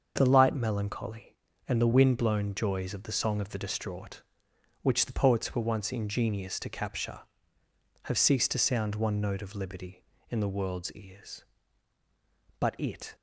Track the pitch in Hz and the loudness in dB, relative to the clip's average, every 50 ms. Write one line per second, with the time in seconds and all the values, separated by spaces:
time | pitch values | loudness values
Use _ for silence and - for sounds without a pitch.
0 | _ _ _ - 139 127 135 135 131 135 - 131 117 110 104 101 101 101 - - | _ _ _ 2 4 6 8 8 6 6 4 0 -2 0 0 0 -2 -4 -4 -6
1 | 110 101 107 110 - - _ _ _ _ _ _ _ - 123 113 120 117 117 131 | -8 -8 -8 -10 -16 -20 _ _ _ _ _ _ _ 0 2 4 4 6 8 6
2 | 135 131 123 120 120 110 107 104 101 101 98 - 117 101 95 95 92 92 104 95 | 6 6 4 2 2 2 2 2 0 -2 -2 0 0 0 0 0 -2 -4 -6 -8
3 | 101 - - - - 110 104 104 101 - - 98 104 98 - - - 104 90 85 | -8 -6 -4 -2 0 0 0 0 -2 -4 -4 -6 -4 -4 -6 -6 -6 -6 -8 -8
4 | - - - - _ _ _ _ _ _ _ _ _ _ _ _ - 143 120 - | -10 -12 -16 -18 _ _ _ _ _ _ _ _ _ _ _ _ 0 0 2 2
5 | - - - - - 135 120 113 - - - 123 110 113 113 107 101 - - 120 | -2 -2 0 4 4 4 4 4 0 -4 -4 -2 -2 0 -2 -2 -2 -4 -4 -4
6 | 107 104 101 127 117 113 104 98 95 92 - - - 104 - - 107 101 - - | -4 -2 0 0 0 0 0 -2 -4 -6 -8 -8 -8 -8 -6 -6 -6 -6 -4 -8
7 | - - - - - _ _ _ _ _ _ _ _ _ _ _ _ _ _ _ | -8 -8 -8 -14 -16 _ _ _ _ _ _ _ _ _ _ _ _ _ _ _
8 | _ - 123 - - - 143 123 - - - 127 - - 127 117 110 104 104 107 | _ -4 0 2 4 4 4 2 2 -2 0 -2 0 0 0 0 0 0 0 0
9 | 113 107 104 104 104 101 98 92 101 92 - 101 98 92 92 90 92 90 92 - | 0 2 2 2 2 0 0 -2 -4 -8 -4 -6 -6 -6 -6 -10 -10 -12 -12 -16
10 | _ _ _ _ _ _ 123 110 104 101 98 101 95 92 90 90 87 - - - | _ _ _ _ _ _ -2 0 0 0 0 0 -2 -2 -2 -4 -6 -8 -12 -12
11 | 98 95 95 104 - - - - - _ _ _ _ _ _ _ _ _ _ _ | -14 -16 -18 -18 -16 -16 -18 -18 -18 _ _ _ _ _ _ _ _ _ _ _
12 | _ _ _ _ _ _ _ _ _ _ _ _ 131 117 - - 151 120 87 - | _ _ _ _ _ _ _ _ _ _ _ _ -2 -2 0 -2 -6 -6 -6 -8
13 | - - - _ | -14 -16 -16 _